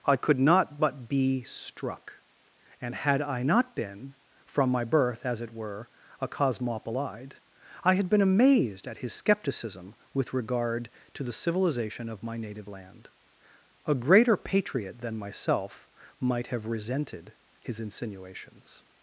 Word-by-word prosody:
I 140 - +6
could 135 +1 +2
not 150 +1 +5
but 145 -5 0
be 130 0 +1
struck, - - -6 0.7
and 120 0 -6
had 140 0 +2
I 140 -4 -3
not 245 - +3
been, 110 +7 -7 0.3
from 135 -3 +2
my 125 -1 +1
birth, 125 -1 +1
as 120 -2 -2
it 115 -1 -8
were, 110 0 -8 0.3
a - - -2
cosmopolite, 125 0 -3 0.5
I 185 - +6
had 185 -1 +1
been 210 0 +5
amazed 190 - +5
at - - -9
his 125 - -2
skepticism 115 - 0 0.2
with 135 -2 -2
regard 120 -2 -2 0.2
to - - -6
the 120 -2 -5
civilization 125 - 0
of 110 -2 -10
my 115 0 -6
native 105 -2 -9
land. 95 -2 -16 0.8
A 150 - +3
greater 195 - +7
patriot 130 - -2
than 115 -2 -6
myself 100 -1 -2 0.3
might 125 -1 -1
have 115 -4 -5
resented 115 +6 -4 0.3
his 115 -2 -5
insinuations. 100 -4 -7
125 Hz, 140 wpm, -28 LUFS, 115-145 Hz, 0.8 s, greater